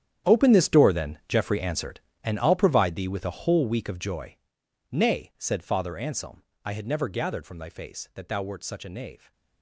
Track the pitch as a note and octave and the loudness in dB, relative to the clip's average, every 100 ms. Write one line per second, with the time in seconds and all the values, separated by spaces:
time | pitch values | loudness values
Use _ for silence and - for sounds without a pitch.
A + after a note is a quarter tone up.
0 | _ _ - A3 C4+ G3+ - D#3 A#2+ E2+ | _ _ 2 6 8 6 6 6 8 4
1 | D2+ D#2 - A2+ - G#2 F2+ E2 C2+ - | -4 -8 -2 -2 0 -2 -2 -4 -8 -14
2 | _ _ - G#2+ C3+ F3+ F#3 C3 F#2 E2+ | _ _ -6 -2 0 4 4 4 2 0
3 | F#2 F#2+ F2+ - - E3+ A#2+ A#2 G#2 F#2 | -4 -4 -6 -4 0 2 2 -2 -4 -8
4 | G#2 E2 A#1 _ _ _ _ _ _ C3+ | -6 -6 -10 _ _ _ _ _ _ -2
5 | A#3 A2 - _ - G2 - G2 F2 E2 | 0 -2 -8 _ -6 -6 -2 -4 -2 -6
6 | C3+ - - - _ _ G#2 G#2 G#2+ D3+ | -8 -8 -12 -18 _ _ -10 -8 -6 -4
7 | B2 G#2 E3+ A2 - F2 E2 - D#2+ - | -4 -4 -4 -6 -10 -12 -12 -12 -14 -14
8 | - - F#2 G#2 G2 F#2+ - G2+ F#2+ F#2+ | -16 -16 -6 -6 -6 -8 -10 -12 -12 -12
9 | A2+ B1 _ _ _ _ | -12 -16 _ _ _ _